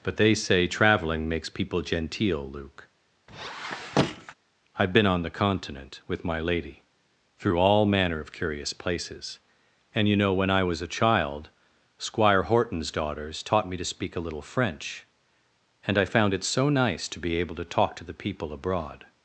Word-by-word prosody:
"But 95 -1 -5
they 110 +1 +7
say 100 -4 +3
traveling 80 -7 +3
makes 80 -1 -3
people - - -3
genteel, 75 -3 -2
Luke. 70 0 -15 1.9
I've 95 -3 +1
been 110 -3 +7
on 90 -2 +2
the 80 - -5
Continent 80 -9 -3
with - - -6
my 80 -1 -2
lady, 85 +1 -3 0.5
through 85 - 0
all 105 +3 +6
manner 95 -6 +2
of 75 - -14
curious 75 -2 -4
places; - - -6 0.5
and 105 -2 +2
you 105 - +5
know, 100 -1 +3
when 95 +1 +2
I 95 0 +4
was 85 -2 -1
a 90 -1 -7
child, 80 -10 +1 0.5
Squire 100 -4 +4
Horton's 110 -8 0
daughters 75 0 -5
taught 105 -4 +1
me 90 - -6
to 90 - -8
speak - - -5
a 90 - -4
little 80 -3 -8
French, 85 - -3 0.8
and 100 0 +2
I 100 - +5
found 105 0 +3
it 95 0 -2
so 130 +3 +2
nice 125 - +1
to - - -9
be 85 -1 -2
able 85 -1 -3
to 85 - -6
talk - - 0
to - - -12
the - - -12
people 75 - -7
abroad." 75 -2 -5
90 Hz, 170 wpm, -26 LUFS, 80-100 Hz, 1.9 s, they